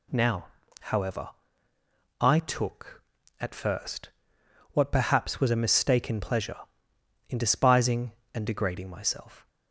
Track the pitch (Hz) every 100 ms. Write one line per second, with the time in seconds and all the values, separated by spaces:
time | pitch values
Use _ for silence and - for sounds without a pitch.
0 | _ 123 120 92 - _ _ - - 107
1 | 95 - - - _ _ _ _ _ _
2 | _ _ 123 156 160 - 104 _ - -
3 | _ _ _ _ 120 - 107 95 - -
4 | - _ _ _ _ _ _ - 139 135
5 | 123 135 - - 123 117 113 - - 123
6 | - 110 - 117 - - - _ _ _
7 | _ _ _ 120 113 - 131 123 123 120
8 | 120 - _ 113 107 107 98 90 92 87
9 | 98 - - - _ _ _